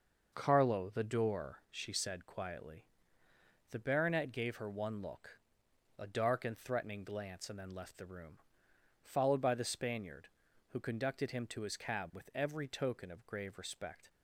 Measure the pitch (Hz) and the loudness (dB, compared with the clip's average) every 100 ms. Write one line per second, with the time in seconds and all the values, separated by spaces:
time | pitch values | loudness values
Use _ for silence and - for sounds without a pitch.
0 | _ _ _ - - 143 131 101 92 110 | _ _ _ -2 6 8 8 4 0 -2
1 | 107 117 113 98 69 - _ - - 98 | 0 4 4 2 -4 -10 _ -10 -4 -2
2 | 104 90 - - 92 78 69 80 - _ | -2 -4 -8 -6 -4 -6 -10 -14 -18 _
3 | _ _ - - - _ _ 120 120 143 | _ _ -20 -20 -20 _ _ -4 2 4
4 | 170 165 131 120 117 - 107 101 107 107 | 4 2 0 0 -2 0 -4 0 -2 0
5 | 92 62 - - _ _ _ _ _ - | -4 -6 -14 -20 _ _ _ _ _ -12
6 | 104 110 113 127 120 113 - 123 107 104 | -4 2 4 4 0 -4 -2 -2 0 -8
7 | 95 104 101 90 - 101 95 92 87 - | -4 -4 -4 -8 -8 -8 -6 -8 -10 -12
8 | 92 90 80 - - _ _ _ _ _ | -10 -10 -12 -16 -20 _ _ _ _ _
9 | - 143 135 139 127 120 117 - 123 117 | 0 4 6 6 4 4 0 0 0 0
10 | 92 67 - _ _ - _ 123 127 113 | -4 -10 -16 _ _ -20 _ -4 -2 0
11 | 131 - 135 127 117 - 104 - - 110 | -2 0 -2 -2 -4 -4 -4 -4 -2 -2
12 | 87 95 - 135 147 151 143 - 135 117 | -2 -10 -6 -2 0 -2 -6 0 0 0
13 | 92 87 - 104 98 92 - - 90 - | -8 -12 -6 -4 -4 -6 -10 -8 -8 -8
14 | - _ | -20 _